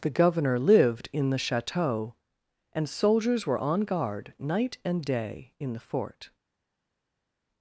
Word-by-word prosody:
The 155 - -1
governor 165 -5 +3
lived 125 - +5
in 140 -2 0
the 135 - 0
chateau, 120 -3 -2 0.6
and 155 -2 -2
soldiers 220 - +2
were 130 -5 0
on 160 +9 0
guard 160 - -4
night 200 - -2
and 175 -2 -2
day 125 -1 -5
in 135 -5 -5
the 115 - -9
fort. - - -7
145 Hz, 135 wpm, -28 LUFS, 125-175 Hz, 0.6 s, lived